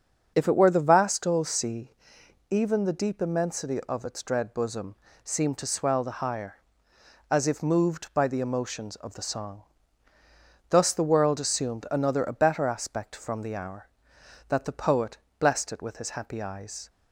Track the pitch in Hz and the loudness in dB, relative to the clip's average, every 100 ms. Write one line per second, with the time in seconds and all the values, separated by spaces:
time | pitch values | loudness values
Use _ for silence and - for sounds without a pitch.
0 | _ _ _ - 170 - 190 175 151 175 | _ _ _ 0 2 6 6 6 6 6
1 | 196 - 180 170 156 - 117 117 123 _ | 6 -2 0 0 0 -4 -4 -6 -12 _
2 | _ - - _ _ 202 220 214 196 165 | _ -20 -20 _ _ 0 2 0 0 0
3 | 208 196 170 170 170 - 143 131 - 123 | -4 -2 -2 0 -2 -4 -4 -4 -4 -6
4 | - - - 123 110 - 117 113 98 98 | -6 -10 -2 -2 -2 -2 -2 -4 -10 -14
5 | _ _ - - 151 135 139 - 143 131 | _ _ -8 -2 0 -2 -6 -2 0 0
6 | 123 - 127 117 98 - _ _ _ _ | -2 -6 -6 -6 -10 -14 _ _ _ _
7 | - _ _ 151 143 147 151 170 170 160 | -20 _ _ 0 2 0 2 4 2 0
8 | - - 139 127 127 127 123 - 107 - | -4 0 2 0 -2 -2 -4 -8 -10 -10
9 | 107 104 - 113 104 101 _ _ _ _ | -14 -10 -8 -8 -10 -14 _ _ _ _
10 | _ _ _ _ _ _ _ 170 175 - | _ _ _ _ _ _ _ 4 4 0
11 | 156 156 151 147 143 - 127 113 - 143 | 4 6 6 2 -2 -2 -4 -6 -4 0
12 | 139 135 - 123 156 160 135 117 - 110 | 2 2 -2 2 2 4 -2 -2 -6 -8
13 | 104 - - 110 110 107 92 98 - _ | -10 -14 -8 -6 -6 -8 -8 -12 -20 _
14 | _ _ - - _ 135 - - - 131 | _ _ -20 -20 _ -4 -4 -4 0 2
15 | 113 - _ _ 147 - - - 113 - | 0 -10 _ _ 2 2 -6 -8 -10 -8
16 | 113 - 113 113 101 98 104 - - _ | -10 -10 -10 -8 -8 -8 -12 -14 -16 _
17 | _ | _